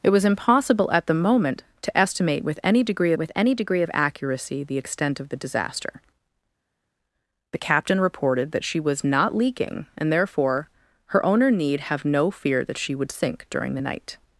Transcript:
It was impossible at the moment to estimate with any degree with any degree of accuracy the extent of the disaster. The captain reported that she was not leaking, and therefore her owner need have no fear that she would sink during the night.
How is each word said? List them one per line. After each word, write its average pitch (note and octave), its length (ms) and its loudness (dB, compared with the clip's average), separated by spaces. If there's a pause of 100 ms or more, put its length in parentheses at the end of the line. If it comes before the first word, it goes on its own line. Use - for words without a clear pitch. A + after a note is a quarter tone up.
It - 60 6
was G3 160 4
impossible G#3 640 4
at E3 140 2
the E3 80 2
moment E3+ 500 2 (200)
to - 120 -6
estimate E3+ 480 2
with D3+ 200 -4
any A3+ 200 4
degree F3+ 340 0
with D#3+ 200 -6
any A#3+ 180 2
degree F#3+ 280 0
of E3+ 100 0
accuracy C#3 720 -2
the C3+ 140 -4
extent C#3+ 420 -4
of C#3 100 -10
the - 60 -6
disaster. - 680 -6 (1500)
The C#3 60 -8
captain F#3+ 420 2
reported C#3+ 520 0
that - 120 -4
she - 160 -4
was D3 240 -2
not C#3+ 300 2
leaking, B3 520 -2 (100)
and D#3 160 -2
therefore D3+ 580 0 (360)
her - 180 2
owner A#3+ 280 4
need C#3+ 300 0
have C#3+ 220 -4
no D3 280 2
fear C3 320 -2
that - 140 -6
she - 180 -6
would C3+ 160 -4
sink - 360 -4
during C3 280 -4
the C3+ 60 -6
night. - 380 -8 (220)